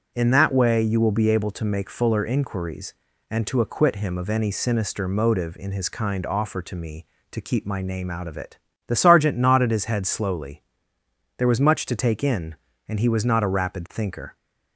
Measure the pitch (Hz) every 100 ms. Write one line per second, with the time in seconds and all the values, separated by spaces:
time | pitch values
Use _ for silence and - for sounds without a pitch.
0 | _ 123 120 135 151 131 120 113 113 113
1 | 113 104 110 110 104 - 107 101 98 -
2 | 117 110 87 135 135 98 85 85 98 _
3 | _ _ _ 110 110 127 107 - 151 98
4 | 101 90 90 110 107 - 123 117 104 -
5 | 92 98 117 101 82 - 95 98 90 -
6 | 107 98 87 98 107 95 - 90 82 78
7 | - _ _ - - 117 - 95 92 92
8 | 90 87 85 76 - - _ _ _ 120
9 | 180 170 147 98 127 131 123 110 - 107
10 | 92 - 104 87 69 71 _ _ _ _
11 | _ _ _ - 123 120 143 156 - 117
12 | 123 110 143 107 82 - _ _ - 107
13 | 117 113 117 113 101 95 92 95 85 -
14 | 104 80 67 _ _ _ _